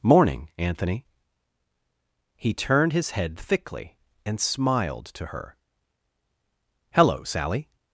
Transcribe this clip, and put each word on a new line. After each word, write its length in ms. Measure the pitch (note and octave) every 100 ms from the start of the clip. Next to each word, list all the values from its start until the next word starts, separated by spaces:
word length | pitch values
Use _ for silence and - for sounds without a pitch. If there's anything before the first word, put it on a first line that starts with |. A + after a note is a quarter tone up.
"Morning, 460 | A2 E3 A#2+ C2+ D2 -
Anthony." 480 | F2 E2+ F2+ G#2+ _ _ _ _ _ _ _ _ _ _ _ _ _
He 180 | _ A#2
turned 400 | G#2 - C3+ D#3+
his 200 | D#3 D#3+
head 260 | - E2 D#2+
thickly 600 | - F#3+ - - E2+ _ _ _
and 160 | G#2+ G#2+
smiled 680 | - - C3 B2+ F2 A#1+ -
to 200 | - E2
her. 320 | - - _ _ _ _ _ _ _ _ _ _ _ _ _ _
"Hello, 320 | - D#3+ C#2
Sally." 440 | - F2 D2 A2+ - _ _